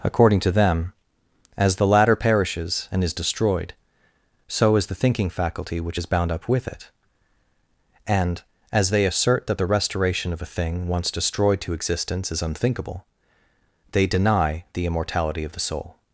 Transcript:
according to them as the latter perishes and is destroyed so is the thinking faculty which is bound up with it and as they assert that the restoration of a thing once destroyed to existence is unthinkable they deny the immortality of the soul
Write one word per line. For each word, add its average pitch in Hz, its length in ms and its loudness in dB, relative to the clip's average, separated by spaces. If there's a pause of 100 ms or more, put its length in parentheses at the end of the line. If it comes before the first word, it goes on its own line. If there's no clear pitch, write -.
according 104 380 4
to 92 100 2
them 87 420 2 (640)
as 98 180 2
the 104 120 2
latter 107 280 6
perishes 95 760 -2
and 95 120 0
is 85 100 -2
destroyed 87 600 -2 (720)
so 107 280 2
is 101 120 2
the 98 80 -8
thinking 117 340 0
faculty 85 500 -4
which 82 200 -6
is 87 80 -6
bound 85 260 0
up - 160 -6
with 123 220 -2
it - 200 -16 (1160)
and 90 340 0 (300)
as 98 200 2
they 104 120 4
assert 123 440 0
that 101 100 -2
the 92 80 0
restoration 92 680 0
of 80 100 -6
a 78 100 -12
thing 87 360 -4
once 87 240 -2
destroyed 101 480 0
to - 140 -6
existence 87 580 -4
is 80 100 -4
unthinkable 92 680 -4 (840)
they 98 140 4
deny 92 680 2
the 87 140 -4
immortality 80 580 -2
of 78 80 -8
the - 80 -12
soul - 380 -8 (160)